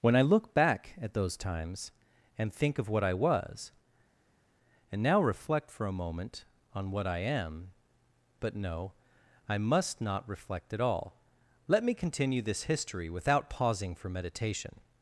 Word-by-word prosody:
when 115 +1 +7
I 130 - +9
look 215 - +5
back 155 +2 +5
at 110 -3 -8
those 95 -5 0
times, 90 0 -6 0.5
and 110 -2 -2
think 145 -1 +1
of - - -1
what 105 -1 +1
I 95 -2 +3
was, 90 - +1 1.2
and 105 +2 -2
now 195 +10 +7
reflect 150 -5 +1
for 110 - -4
a 95 - -3
moment 85 -1 -6 0.3
on 95 -1 -5
what 100 0 -2
I 85 -1 -1
am, 95 - -3 0.7
But, - - -4
no; 95 -1 -5 0.6
I 105 - +1
must 115 - +2
not 100 -3 -3
reflect - - -8
at - - -3
all. - - 0 0.5
Let 210 +5 +5
me 245 0 +3
continue 140 - 0
this 105 -3 -2
history 120 - -2
without 115 +12 +2
pausing 105 -7 0
for 95 - -10
meditation! 90 +3 -5
105 Hz, 160 wpm, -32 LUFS, 90-140 Hz, 1.2 s, I